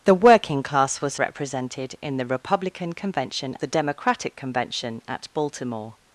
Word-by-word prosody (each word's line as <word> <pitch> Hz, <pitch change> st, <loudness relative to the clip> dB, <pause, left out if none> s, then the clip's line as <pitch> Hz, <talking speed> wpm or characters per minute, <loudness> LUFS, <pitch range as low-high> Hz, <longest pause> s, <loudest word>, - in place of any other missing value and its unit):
The 195 Hz, -, +8 dB
working 190 Hz, -, +8 dB
class 135 Hz, -1 st, +2 dB
was 145 Hz, -1 st, -3 dB
represented 130 Hz, -2 st, -4 dB
in 145 Hz, -3 st, -5 dB
the 130 Hz, -1 st, -2 dB
Republican 175 Hz, +6 st, -2 dB
convention 145 Hz, -8 st, -4 dB
the 150 Hz, -, -5 dB
Democratic 155 Hz, -, 0 dB
convention 125 Hz, -3 st, -4 dB
at 130 Hz, -, -8 dB
Baltimore. 120 Hz, -8 st, -5 dB
140 Hz, 135 wpm, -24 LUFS, 130-170 Hz, -, The